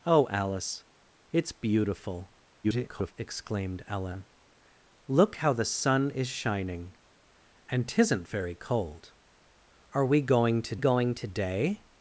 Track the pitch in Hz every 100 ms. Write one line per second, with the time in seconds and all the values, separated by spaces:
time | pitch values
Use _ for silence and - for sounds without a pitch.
0 | 175 160 127 101 98 95 - - - _
1 | _ _ _ 170 165 - 113 107 101 95
2 | - 90 92 _ _ _ 107 117 123 -
3 | 95 - 113 - - 104 95 90 - 101
4 | 92 92 95 _ _ _ _ _ _ _
5 | - 135 202 - 156 113 107 - 139 135
6 | 139 135 127 - 120 101 92 87 87 -
7 | _ _ _ _ _ _ - 127 120 -
8 | 226 104 85 104 90 87 - 123 85 80
9 | - _ _ _ _ _ _ _ _ 139
10 | 131 147 127 123 117 117 113 104 135 123
11 | 123 120 107 92 95 95 151 208 - _